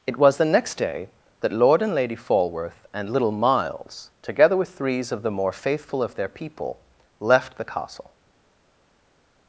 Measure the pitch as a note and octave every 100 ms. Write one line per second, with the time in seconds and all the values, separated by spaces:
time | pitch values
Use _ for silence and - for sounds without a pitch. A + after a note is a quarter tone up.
0 | - A#2+ C#3 C#3 D#3 F#3+ A#3 - F#2+ D2
1 | F#2+ _ _ _ - G2+ B2 D#3+ A3 D#3
2 | B2 A2+ - G#2+ F2+ E2 E2+ - _ G2+
3 | G2+ B2+ A2+ G#2+ A#2+ B2+ E2 - - -
4 | - _ - G#2+ D#3+ F#3+ F3 - C3+ B2+
5 | A#2+ A2+ A2 G2 F#2+ - C#3 D3 - C#3
6 | A2+ - F#2+ - D#3+ - C2 - _ _
7 | _ _ G#2+ B2+ - - - - - -
8 | - _ _ _ _ _ _ _ _ _
9 | _ _ _ _